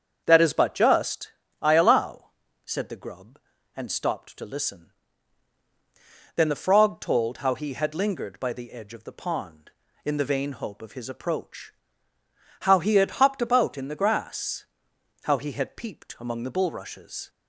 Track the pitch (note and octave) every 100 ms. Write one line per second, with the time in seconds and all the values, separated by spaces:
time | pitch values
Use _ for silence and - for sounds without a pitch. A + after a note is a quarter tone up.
0 | _ _ - D#3+ E3 - B2 - A#3 A3
1 | A2+ - - _ _ _ D3+ D#3 F#3 B3+
2 | E2+ - _ _ _ _ - - A#2+ G#2+
3 | A#2 F2+ G2+ C#3 _ _ _ - B2 -
4 | C#3 G#2+ - - G#2+ C#3 - F2+ E2 _
5 | _ _ _ _ _ _ _ _ _ _
6 | _ - - - D#3 C#3+ - G#3 G#3+ F3
7 | - B2+ A2+ B2+ C3+ A#2+ D3 B2+ D3+ D#3
8 | G#3 D3 G#2+ - B2+ B2 A#2+ A#2+ G#2 A2+
9 | C3+ - F3+ D#3 F#2 D#2 - _ _ _
10 | D3 D3 C3 C#3 C#3+ C3 A2+ G2+ A2 -
11 | A#2 C3 - D3 - - - _ _ _
12 | _ _ _ _ _ _ - F#3+ E3+ G#3
13 | G3 - C#4 C4+ B3 B3+ D#3+ - C3+ D3+
14 | G3+ F#3+ E2 - - - _ _ _ _
15 | _ _ - C#3 D3 A#2+ C3 - A3+ -
16 | - - A#2+ A#2 B2 F3+ F3+ A2+ F#2+ -
17 | E2+ - - _